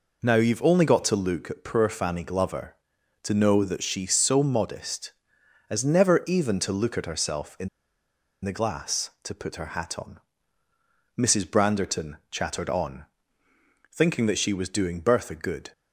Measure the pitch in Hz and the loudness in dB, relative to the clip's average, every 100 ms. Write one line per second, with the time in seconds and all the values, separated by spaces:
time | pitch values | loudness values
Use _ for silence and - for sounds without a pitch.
0 | _ _ 120 113 117 113 160 180 151 117 | _ _ 2 4 4 4 4 4 6 4
1 | - 104 92 85 - - - 117 107 - | 4 0 0 -2 -6 -12 -2 0 0 0
2 | 90 87 82 92 92 73 - _ _ _ | -4 -4 -4 -2 0 -2 -10 _ _ _
3 | _ _ - 104 104 101 98 85 - 98 | _ _ -2 4 6 4 2 -2 -4 -6
4 | 92 - - 135 143 120 85 76 - - | -2 0 2 2 2 0 -2 -6 -10 -10
5 | - _ _ _ _ _ _ 107 135 170 | -12 _ _ _ _ _ _ -2 2 4
6 | 190 170 - 180 135 95 - 98 117 - | 6 4 4 0 2 0 0 0 0 -2
7 | 82 80 - 76 - - 95 _ _ _ | -6 -6 -4 -4 -8 -10 -10 _ _ _
8 | _ _ _ _ 98 92 113 73 - - | _ _ _ _ -8 -2 -4 -4 -6 -6
9 | - _ - - - - 80 87 - - | -6 _ -12 -10 -10 -8 -8 -6 -6 -10
10 | - 85 _ _ _ _ _ _ _ _ | -10 -16 _ _ _ _ _ _ _ _
11 | _ - 120 107 87 110 104 104 92 - | _ -2 2 2 2 2 4 2 -2 -4
12 | 78 73 _ - 82 - 87 92 76 67 | -6 -12 _ -6 -4 -4 -4 -2 -4 -8
13 | 78 _ _ _ _ _ _ _ _ - | -20 _ _ _ _ _ _ _ _ 0
14 | 170 143 110 90 - 95 92 104 92 87 | 0 2 0 0 -2 -4 -4 -2 -2 -2
15 | 82 120 - 80 92 73 - _ _ | 0 0 -2 -10 -8 -8 -12 _ _